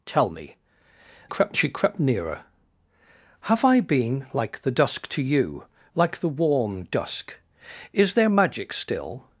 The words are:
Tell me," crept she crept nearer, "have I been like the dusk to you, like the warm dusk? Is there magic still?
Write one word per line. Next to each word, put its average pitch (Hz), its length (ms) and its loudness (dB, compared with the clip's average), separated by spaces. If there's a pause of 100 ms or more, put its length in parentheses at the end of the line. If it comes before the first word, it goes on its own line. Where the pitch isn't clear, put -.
Tell 131 240 0
me," 78 280 -14 (680)
crept - 300 0
she 147 140 0
crept - 300 -2
nearer, 98 440 -2 (960)
"have 226 220 2
I 254 160 6
been 131 540 0
like 120 280 -4
the 131 100 0
dusk - 380 0
to 151 120 -4
you, 127 440 -2 (300)
like 170 240 2
the 170 100 -2
warm 131 540 0
dusk? - 540 -6 (560)
Is 196 200 2
there 220 160 4
magic 180 440 2
still? 90 520 -6 (140)